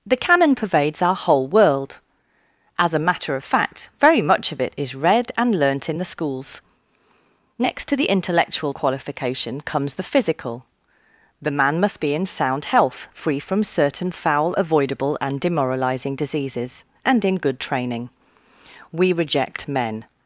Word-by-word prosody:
"The 255 - +2
Canon 345 -2 +5
pervades 170 - 0
our 180 +1 +3
whole 135 -7 +2
world. 140 -7 +3 0.8
As 170 -2 +3
a 155 0 0
matter 170 -5 0
of 135 - -6
fact, - - -1
very - - +7
much - - +3
of - - -11
it - - -2
is 135 -2 -5
read 225 - +2
and 230 -5 +2
learnt 140 +1 0
in 160 +1 -3
the 180 - -3
schools... 140 -6 -5 1.0
Next - - -1
to 285 - +1
the 280 - +2
intellectual 170 -6 +1
qualification 135 0 -4
comes 140 -3 -3
the 185 - -6
physical, 155 - -1 0.8
the 150 - -2
man 140 +3 +2
must 205 0 0
be 145 -2 -1
in 180 +6 -2
sound 140 -7 0
health, 130 -1 +2
free 145 -4 -3
from 195 +7 -1
certain 180 0 0
foul, 155 +1 0
avoidable, 145 -5 0
and 140 0 -3
demoralising 130 -4 -1
diseases, 135 -4 -3 0.2
and 245 -5 +3
in 190 -1 +1
good 140 -6 -2
training. 120 -1 -4 0.8
We 180 +2 +2
reject 150 -5 -1
men 115 -5 -4
150 Hz, 155 wpm, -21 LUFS, 135-180 Hz, 1.0 s, very